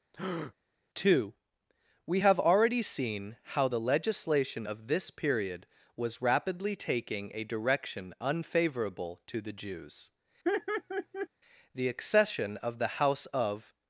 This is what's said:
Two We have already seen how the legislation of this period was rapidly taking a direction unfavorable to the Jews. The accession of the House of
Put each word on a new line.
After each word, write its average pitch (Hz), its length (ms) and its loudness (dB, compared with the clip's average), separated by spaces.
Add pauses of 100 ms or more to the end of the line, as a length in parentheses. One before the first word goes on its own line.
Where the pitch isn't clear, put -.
(960)
Two 139 380 4 (720)
We 185 160 0
have 196 200 6
already 220 440 4
seen 107 600 -2
how 135 260 0
the 120 140 0
legislation 143 840 2
of 110 240 -8
this 165 240 0
period 101 560 -2 (300)
was 120 260 -4
rapidly 180 540 2
taking 113 580 -4
a 110 100 -6
direction 110 760 -4
unfavorable 123 1040 -2
to 113 160 -6
the 107 120 -8
Jews. 90 560 -10 (1600)
The 127 140 -2
accession 117 680 0
of 117 240 -6
the 117 180 -2
House 139 280 2
of 110 460 -2 (180)